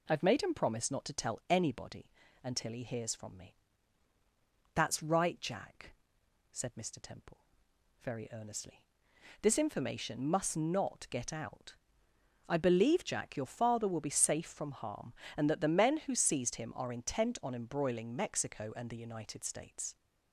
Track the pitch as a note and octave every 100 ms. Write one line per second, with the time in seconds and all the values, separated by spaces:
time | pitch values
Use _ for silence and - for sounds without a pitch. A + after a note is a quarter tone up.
0 | - D#3+ F#3 C4+ G4 D#4 B2 A2+ - C3+
1 | - C#3+ A#2+ G#2+ _ F3+ E3+ A#2+ - -
2 | - _ - _ B2+ B2 A2+ A#2 A#2+ B2
3 | A2+ - G#2+ G2 F2+ _ _ _ _ _
4 | _ _ _ _ _ _ _ - D#3 -
5 | D#3 E3 F3 - - G#2 - _ - -
6 | _ _ _ _ _ - B2 - A#2 -
7 | - A2+ - - _ _ _ _ _ _
8 | - A2+ A2 A2+ G#2+ G#2 - - _ _
9 | _ _ - - G#3 C4 D4+ F#3+ B2 A#2
10 | - A2+ C#3 F#3+ - D#3+ D#3+ F#3+ E3 -
11 | - B2 A#2+ D#3 A2+ - - - _ _
12 | _ _ _ _ - E3+ F3+ F3+ B3 F4
13 | - A2+ - - B2+ - A#3+ A#3+ G#3 E3+
14 | C#3+ - - D#3 - - D3+ C3 G#2+ -
15 | A#2 - - - D3 - D#3 E3+ A#3+ D#4
16 | - A#3+ - D3 A#2+ - A2+ - B2+ A#2+
17 | - - A3+ A#3 C#3 B2 A#2 C#3+ C#3 A#2
18 | A#2 A#2+ G#3+ - - - A2 A#2 A#2+ A#2
19 | A#2 A2+ G#2+ A2 - - - - - -
20 | _ _ _